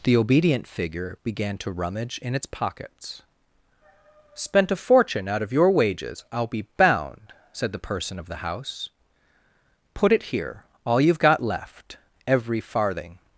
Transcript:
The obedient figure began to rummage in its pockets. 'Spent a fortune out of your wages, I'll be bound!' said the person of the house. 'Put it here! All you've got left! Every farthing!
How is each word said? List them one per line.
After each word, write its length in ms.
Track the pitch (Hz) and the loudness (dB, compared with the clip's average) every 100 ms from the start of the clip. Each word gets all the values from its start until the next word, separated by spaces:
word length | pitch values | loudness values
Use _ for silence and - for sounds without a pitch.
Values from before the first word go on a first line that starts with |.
The 140 | - 120 | 4 4
obedient 500 | 113 135 170 127 - | 6 4 4 0 -4
figure 500 | - 85 82 92 95 | -6 -6 -4 -8 -8
began 340 | 117 104 101 98 | -8 -4 -6 -4
to 120 | - | -6
rummage 480 | 87 87 101 123 - | -4 -4 -4 -8 -8
in 140 | 123 | -6
its 100 | 135 | -6
pockets. 760 | - - 104 - - _ - - _ _ _ _ _ _ _ _ _ _ _ | -8 -6 -6 -6 -16 _ -18 -18 _ _ _ _ _ _ _ _ _ _ _
'Spent 360 | - - 196 190 | -14 0 2 2
a 40 | |
fortune 520 | 190 - 254 226 107 95 | -4 6 6 6 -2 -2
out 140 | 104 | -2
of 120 | 107 | 0
your 160 | 131 180 | 4 4
wages, 540 | 185 110 92 62 69 _ | 6 2 0 -8 -10 _
I'll 160 | 120 117 | -6 -4
be 180 | 110 101 - | -4 -8 0
bound!' 560 | 185 104 71 - - - _ | 2 2 -4 -12 -20 -20 _
said 200 | - 113 | -6 -6
the 80 | 95 | -6
person 380 | - 95 - 92 | -6 -6 -6 -10
of 100 | 87 | -10
the 100 | 80 | -8
house. 520 | 85 92 135 - - _ _ _ _ _ _ _ _ _ _ | -6 -8 -10 -12 -14 _ _ _ _ _ _ _ _ _ _
'Put 180 | - 202 | 0 2
it 120 | 220 | 2
here! 400 | - 113 71 - _ _ | 0 -6 -6 -12 _ _
All 160 | 120 120 | 0 4
you've 180 | 151 165 | 4 6
got 240 | 151 156 | 4 4
left! 540 | 120 87 - - _ - _ _ | 0 -4 -6 -20 _ -20 _ _
Every 360 | - 131 113 113 | 0 0 0 -6
farthing! 580 | - 117 104 85 82 90 _ | -2 -2 0 -2 -10 -18 _